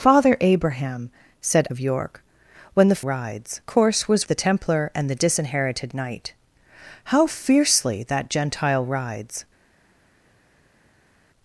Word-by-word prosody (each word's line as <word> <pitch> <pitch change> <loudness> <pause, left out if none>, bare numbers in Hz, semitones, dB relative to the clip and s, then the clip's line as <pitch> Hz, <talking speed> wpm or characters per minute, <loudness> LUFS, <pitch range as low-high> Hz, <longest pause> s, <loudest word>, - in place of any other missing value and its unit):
"Father 265 -1 +7
Abraham!" 140 -9 0 0.3
said 160 -2 +2
Of 130 0 -8
York, 130 0 -4 0.5
when 195 0 +6
the 190 -9 0
rides 120 -5 -7
course 220 -2 +2
was 210 -1 +2
the 160 - 0
Templar 170 -5 0
and 145 -2 -2
the 135 - -3
Disinherited 135 -4 -1
Knight, 125 -5 -8 0.7
"how 290 +5 +4
fiercely 265 - +3
that 140 0 -3
Gentile 145 -3 -1
rides! 120 -5 -7
140 Hz, 110 wpm, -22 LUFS, 130-190 Hz, 0.7 s, Father